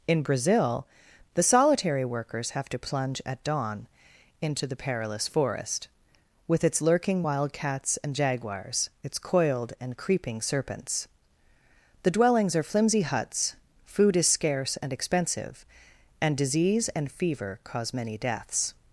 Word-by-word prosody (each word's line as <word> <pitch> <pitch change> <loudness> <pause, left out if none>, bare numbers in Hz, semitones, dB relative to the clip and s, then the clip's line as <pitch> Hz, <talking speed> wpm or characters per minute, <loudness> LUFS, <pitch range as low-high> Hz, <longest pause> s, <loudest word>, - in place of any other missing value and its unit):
In 165 -2 +3
Brazil, 140 - +2 0.5
the 175 - +4
solitary 195 - +5
workers 115 -1 -5
have 140 0 -6
to 125 - -5
plunge 135 0 -4
at 130 0 -7
dawn 125 -9 -3 0.5
into 150 -3 -2
the 135 -1 -7
perilous 115 -5 -3
forest, - - -1 0.6
with 165 0 +2
its 165 -2 +3
lurking 175 +3 +2
wildcats 140 -2 -1
and 145 -2 -5
jaguars, 120 -5 -1
its 140 - -5
coiled 140 -10 +1
and 125 -1 -8
creeping 135 -13 -2
serpents. 135 +2 -2 1.0
The 185 - +3
dwellings 225 -5 +5
are 160 - +3
flimsy 215 +3 +3
huts, 140 -5 -1 0.3
food 200 -1 +4
is 170 -3 +5
scarce 135 -5 +3
and 140 -3 -7
expensive, 175 +6 -2 0.6
and 155 -3 +2
disease 170 - +2
and 145 -5 -4
fever 130 - -4
cause 115 -1 -5
many 115 -4 -5
deaths. - - -1
145 Hz, 135 wpm, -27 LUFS, 125-175 Hz, 1.0 s, solitary